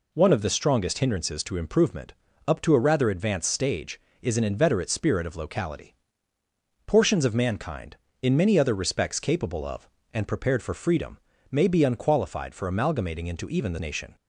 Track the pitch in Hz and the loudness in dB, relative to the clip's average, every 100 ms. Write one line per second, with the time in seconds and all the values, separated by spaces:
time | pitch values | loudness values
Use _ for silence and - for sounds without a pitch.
0 | _ 147 190 127 101 - 151 127 90 - | _ 2 4 4 2 0 2 2 0 0
1 | 135 95 - 76 - 92 82 165 170 80 | 0 0 -4 -6 -6 -6 -2 2 2 0
2 | 62 _ _ _ - 156 - 139 135 156 | -14 _ _ _ -4 -2 4 4 4 2
3 | 117 92 110 95 - - 135 90 - - | 2 0 -2 -2 -4 -2 -2 -4 -8 -14
4 | _ _ - 113 107 101 165 104 80 - | _ _ -4 0 0 2 2 2 -2 -2
5 | 165 95 82 80 76 - 87 71 - _ | 0 0 -2 -6 -6 -6 -6 -10 -16 _
6 | _ _ _ _ _ _ _ _ - 214 | _ _ _ _ _ _ _ _ 2 4
7 | 214 196 131 110 123 104 - 69 58 - | 4 2 2 2 0 -2 -8 -12 -14 -20
8 | _ _ 127 135 202 190 131 101 90 - | _ _ 2 4 4 4 4 0 -2 -2
9 | 87 - - - 92 85 73 64 _ _ | -2 -2 -2 -2 -2 -4 -6 -8 _ _
10 | _ 110 101 104 127 127 - - - 170 | _ -6 -4 -2 0 0 -2 -4 0 0
11 | 60 55 _ _ _ 135 185 175 139 120 | -2 -14 _ _ _ 0 2 4 2 2
12 | - 151 92 - 67 - 92 95 143 143 | 2 0 0 -6 -10 -8 -4 -2 0 -2
13 | 90 80 85 87 - 170 113 82 78 - | -4 -4 -6 -6 -4 -4 -4 -4 -6 -8
14 | - - | -12 -18